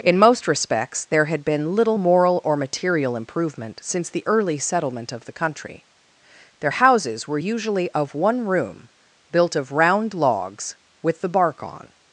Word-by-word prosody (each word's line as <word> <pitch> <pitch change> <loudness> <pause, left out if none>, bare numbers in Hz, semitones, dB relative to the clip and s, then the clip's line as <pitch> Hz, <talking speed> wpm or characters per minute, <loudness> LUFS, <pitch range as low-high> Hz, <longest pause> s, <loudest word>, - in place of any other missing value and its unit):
In 175 0 +5
most 230 +3 +6
respects 130 -5 -1
there 155 -1 +3
had 155 -2 -4
been 155 +3 -1
little 220 -1 +2
moral 180 -1 +4
or 150 - +2
material 145 -2 -2
improvement 115 -2 -7
since 175 -3 -4
the 170 - -6
early 200 -8 +1
settlement 135 -5 -3
of 120 -2 -12
the - - -17
country. 160 -3 -6 0.7
Their - - 0
houses 230 - +3
were 150 +1 -3
usually 200 +1 -3
of 145 -1 -3
one 220 +10 +1
room, 185 -3 -3 0.4
built 170 0 +2
of 140 -3 -4
round 185 +8 +3
logs 160 -7 -2 0.3
with 165 0 -2
the 190 - -3
bark 175 -6 +1
on. - - -14
165 Hz, 165 wpm, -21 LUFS, 145-185 Hz, 0.7 s, most